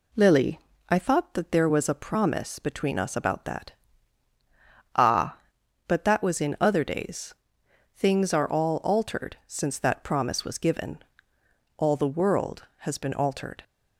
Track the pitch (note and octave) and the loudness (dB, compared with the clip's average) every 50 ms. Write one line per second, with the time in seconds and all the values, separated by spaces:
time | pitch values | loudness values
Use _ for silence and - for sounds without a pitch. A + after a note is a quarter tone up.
0 | _ _ _ A3 G#3 G3 D#3+ C3+ - - D#3 - _ _ _ _ _ - F3 F#3 | _ _ _ 6 6 8 8 6 4 2 -4 -8 _ _ _ _ _ 0 0 0
1 | - - C4 F4 - _ _ F#3 E3 _ - E3 D#3+ D#3+ D3+ D3+ - - C#3+ - | 4 4 2 2 2 _ _ -6 -4 _ 2 2 4 4 4 2 2 0 -4 -4
2 | - - - G#3+ G#3+ D#3 - - - - - - - D3+ - - - C#3 C#3+ F#2+ | -4 -4 -2 0 2 2 0 -2 -6 -8 -12 -8 -8 -8 -6 -4 -4 -2 -2 -2
3 | F#2 - - A#2+ - F#2+ - - _ - - - - - _ _ _ _ _ _ | -4 -4 -4 -2 -2 -2 -2 -2 _ -8 -8 -8 -10 -14 _ _ _ _ _ _
4 | _ _ _ _ _ _ _ _ _ _ _ _ _ - _ - _ _ _ - | _ _ _ _ _ _ _ _ _ _ _ _ _ -20 _ -20 _ _ _ 4
5 | B2 A#2 A#2 F#2+ - - - _ _ _ _ _ _ _ _ _ _ - F3 E3 | 4 6 4 2 0 -2 -6 _ _ _ _ _ _ _ _ _ _ -2 -2 0
6 | _ G#3 G#3+ - - F#3 D#3+ - D#3 C#3+ - - - G#3 G3+ E3+ C#3 - - - | _ 0 0 2 0 -2 -2 -2 -2 -4 0 2 2 2 2 2 -2 -2 -4 -6
7 | - - - - - - - _ _ _ _ _ _ _ _ _ _ _ _ _ | -8 -8 -12 -12 -14 -14 -18 _ _ _ _ _ _ _ _ _ _ _ _ _
8 | - G3 F#3+ F#3+ F#3+ F#3 - D3+ D3 - - D#3 D#3+ D#3+ D#3+ D#3 - - G3 A3+ | 0 2 2 2 0 0 0 0 0 0 0 0 0 0 -2 -2 -2 0 0 0
9 | A3 - - - - - - _ _ _ - - - C#3+ - - - C3 - - | -2 -4 -6 -8 -8 -10 -14 _ _ _ -8 -6 -6 -6 -4 -2 -2 -2 -2 -2
10 | _ - D#3 C#3+ B2 - - - - - - - - E3 D#3+ - - - - - | _ -4 -2 -2 -2 -2 -4 -6 -8 -8 -10 -2 -2 -2 -2 -2 -6 -10 -12 -14
11 | - _ _ _ _ _ _ _ _ _ _ _ _ _ _ - D#3 D3+ D3 C#3 | -18 _ _ _ _ _ _ _ _ _ _ _ _ _ _ -2 0 0 0 0
12 | D3+ C#3 C#3 E3 F3+ G3+ F3+ B2+ - - - - - _ _ _ - D#3 C#3+ - | -2 -2 0 0 0 2 2 0 -2 -4 -10 -14 -18 _ _ _ -8 -8 -8 -6
13 | - C#3 - - C#3+ C#3+ C3+ - - - - - - _ _ _ _ _ _ | -6 -6 -2 -2 -2 -4 -4 -6 -12 -12 -14 -14 -20 _ _ _ _ _ _